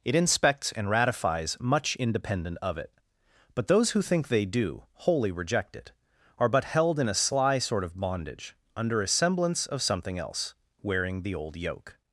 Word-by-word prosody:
It - - 0
inspects 160 -4 +4
and 105 -3 -5
ratifies 105 -8 +1
much 130 +5 +1
independent 100 -8 -3
of - - -3
it. - - -9 0.6
But 125 - -4
those 215 +6 +5
who 210 - +2
think 175 -5 0
they 110 -5 +2
do 115 +5 -3
wholly 145 - +1
reject 90 -1 -3
it, - - -16 0.5
are 120 0 +3
but 135 +3 +3
held 160 +1 +2
in 135 - +2
a 100 - -1
sly 135 +6 +3
sort 100 -5 -1
of 90 -1 -9
bondage; 95 -4 -7 0.2
under 115 -1 0
a 100 - -4
semblance 175 - +2
of 140 -2 -5
something 95 -3 -1
else, 90 - -5 0.3
wearing 95 -2 -2
the 95 -1 -5
old 80 -1 -9
yoke. 85 0 -8
115 Hz, 180 wpm, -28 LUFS, 95-145 Hz, 0.6 s, those